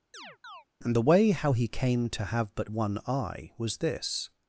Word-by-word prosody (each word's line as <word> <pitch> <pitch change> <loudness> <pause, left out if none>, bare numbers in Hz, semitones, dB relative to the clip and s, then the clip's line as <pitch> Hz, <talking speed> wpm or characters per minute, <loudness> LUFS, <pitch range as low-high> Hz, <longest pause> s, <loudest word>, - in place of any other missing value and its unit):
And 120 -1 0
the 115 +4 +3
way 195 +7 +8
how 150 -6 +2
he 120 -2 +1
came 120 0 0
to 110 - -4
have 115 -2 -3
but 105 - -5
one 105 -2 -2
eye 130 +2 -4
was 115 -5 -3
this. - - -2
120 Hz, 175 wpm, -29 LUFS, 110-135 Hz, -, way